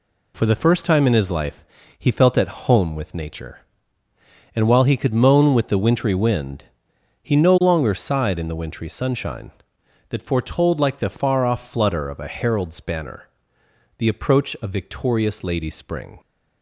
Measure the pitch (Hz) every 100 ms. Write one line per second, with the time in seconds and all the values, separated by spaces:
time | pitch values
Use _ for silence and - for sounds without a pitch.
0 | _ _ _ - 110 107 165 175 - 156
1 | 135 117 95 85 73 - _ _ _ _
2 | 127 - 127 123 98 - - 117 87 78
3 | 76 87 76 - 62 - _ _ _ _
4 | _ _ _ _ _ - 110 123 131 135
5 | 131 110 131 143 147 127 - 98 110 120
6 | 110 95 113 92 67 69 _ _ _ _
7 | _ _ - 143 175 185 180 170 120 95
8 | - 139 117 85 82 82 80 - 80 -
9 | 131 123 80 58 53 _ _ _ _ _
10 | _ 117 - 131 - - 175 156 139 -
11 | 101 - 139 135 123 120 - 117 104 85
12 | 71 71 73 - 120 110 87 - - 82
13 | 71 - - _ _ _ _ _ _ _
14 | 110 107 - 139 139 - 101 95 - -
15 | 131 117 107 - 92 85 80 - - 71
16 | 50 - _ _ _ _